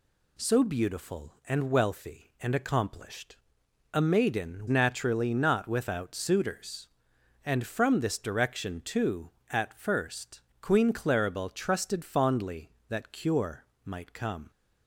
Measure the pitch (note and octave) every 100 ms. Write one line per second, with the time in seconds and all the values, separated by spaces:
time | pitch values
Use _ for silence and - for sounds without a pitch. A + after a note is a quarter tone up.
0 | _ _ _ - - A#3 A#3+ C3+ A2 F#2
1 | - E2+ D2 _ - C#3 C3+ C3 G#2+ -
2 | - - _ _ A#2+ C3+ C3 C3+ G#2 -
3 | - - - - _ _ _ _ _ D#3
4 | D#3 F#3+ A#3+ A2 E2 F#2 A2 C3 B2 A#2+
5 | B2 A2+ A#2+ A#2 D#3 A2+ A2+ A#2+ - F2+
6 | F#2 - - F#3+ A2 - - - - _
7 | _ _ _ _ D3 C3 A#2 - B3+ A#3
8 | A2+ - - G2+ B2 - G#2 E2+ - A#3
9 | G3+ F2+ D#2+ _ _ A#2 G#2+ - - E3+
10 | D#2+ - - - _ _ - G#3 A#3 A3+
11 | D#3 A#2+ G#2 F#2 F#2 - - F#3 - F#3
12 | - C#3+ C3 B2+ F#2+ E2 D#2+ _ _ A2
13 | - - D#3+ D#3 F2+ - _ _ - F2+
14 | F2 - A#2 F2 D2+ _ _ _